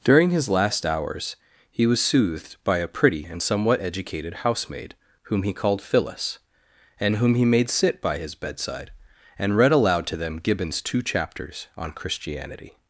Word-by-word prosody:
During 155 +8 +7
his 160 -9 +1
last 95 -1 +2
hours 80 -1 -3 0.4
he 115 - +2
was 120 0 +4
soothed 85 - +1
by 95 -3 +2
a 85 - -3
pretty 75 -1 +2
and 85 0 -6
somewhat 110 +4 +2
educated 85 -3 -6
housemaid, 120 -2 -3 0.3
whom 100 -3 -2
he 100 -2 -2
called 100 +1 0
Phyllis, - - -1 0.6
and 105 +1 +1
whom 120 +1 +4
he 120 0 +3
made 120 +1 +4
sit - - +2
by - - -2
his - - -9
bedside, - - -7 0.5
and 100 +1 0
read 130 +5 +7
aloud 90 - +4
to 80 - -3
them 80 -1 -6
Gibbon's 90 -4 -1
two 60 - -1
chapters - - -5
on - - -8
Christianity. - - -8
100 Hz, 170 wpm, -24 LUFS, 85-120 Hz, 0.6 s, During